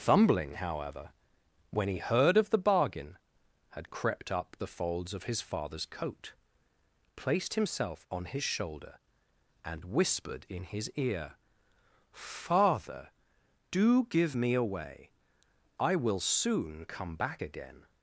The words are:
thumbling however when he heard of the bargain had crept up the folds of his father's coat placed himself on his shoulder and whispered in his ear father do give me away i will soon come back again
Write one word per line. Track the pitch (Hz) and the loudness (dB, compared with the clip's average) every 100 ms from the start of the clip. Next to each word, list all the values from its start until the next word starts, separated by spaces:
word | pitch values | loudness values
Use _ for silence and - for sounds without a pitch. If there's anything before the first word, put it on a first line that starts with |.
thumbling | - 151 220 98 71 | 6 8 8 4 0
however | - 87 78 73 69 73 _ _ _ _ _ _ | -4 -4 -4 -6 -8 -14 _ _ _ _ _ _
when | 107 98 | -2 0
he | 92 | -2
heard | - 117 147 | 2 4 6
of | 190 208 | 4 4
the | 214 | 2
bargain | 190 190 139 80 73 - _ _ _ _ _ | 4 4 2 -2 -10 -16 _ _ _ _ _
had | - 92 | -14 -12
crept | - 117 107 - | -2 -2 -2 -4
up | 92 - - | -4 -4 -8
the | |
folds | 101 - 85 85 90 | -10 -4 -2 -2 -4
of | 95 | -6
his | - 117 | -4 -6
father's | - 85 76 90 | -4 -6 -4 -8
coat | - - 160 - - - _ _ _ _ _ _ _ | -10 -6 -6 -6 -18 -20 _ _ _ _ _ _ _
placed | - 135 156 - | -8 -2 -2 0
himself | - 214 - 101 78 _ | -2 -2 0 -4 -4 _
on | 90 | -6
his | 90 139 | -4 -4
shoulder | - - 87 76 71 - _ _ _ _ _ _ | -4 -4 -4 -6 -12 -18 _ _ _ _ _ _
and | 80 82 | -10 -8
whispered | 87 120 180 - - 67 - | -2 0 2 0 -6 -10 -8
in | 90 | -10
his | 85 104 127 - | -6 -6 -4 -4
ear | 127 92 76 - _ _ _ _ _ _ _ | -2 -2 -6 -12 _ _ _ _ _ _ _
father | - - - - 180 202 127 - 67 76 _ _ _ _ _ _ | -18 -14 -14 2 6 6 4 -4 -12 -14 _ _ _ _ _ _
do | 180 220 247 233 | 4 6 6 4
give | 165 165 | 2 2
me | 127 120 | 2 2
away | 123 113 92 73 67 69 _ _ _ _ _ _ - | 2 2 -2 -8 -14 -20 _ _ _ _ _ _ -2
i | 151 | 0
will | 180 117 95 | 2 2 2
soon | - - 233 214 82 78 | 0 0 2 0 -2 -8
come | 82 - 90 80 | -10 -8 -6 -4
back | 127 160 | -4 -4
again | 76 76 67 67 - _ | -8 -8 -12 -16 -20 _